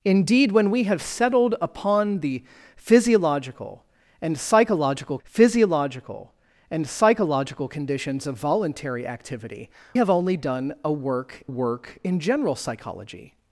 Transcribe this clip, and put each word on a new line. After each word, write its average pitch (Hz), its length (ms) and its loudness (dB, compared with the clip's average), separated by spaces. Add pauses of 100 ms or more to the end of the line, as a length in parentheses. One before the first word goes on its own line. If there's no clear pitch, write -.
Indeed, 196 480 4
when 208 200 4
we 240 120 0
have 196 180 0
settled 240 600 0
upon 202 580 -2
the 135 240 -4 (320)
physiological 151 1080 2 (340)
and 160 180 -4
psychological 160 840 2
physiological 170 1120 2 (340)
and 160 180 -4
psychological 151 800 0
conditions 139 600 -6
of 135 100 -8
voluntary 147 720 -4
activity 113 600 -12 (280)
have 226 120 2
only 180 280 2
done 135 360 -4 (100)
a 151 100 -2
work 131 520 -6
work 123 580 -6
in 185 160 0
general 202 360 -2
psychology. - 800 -12 (180)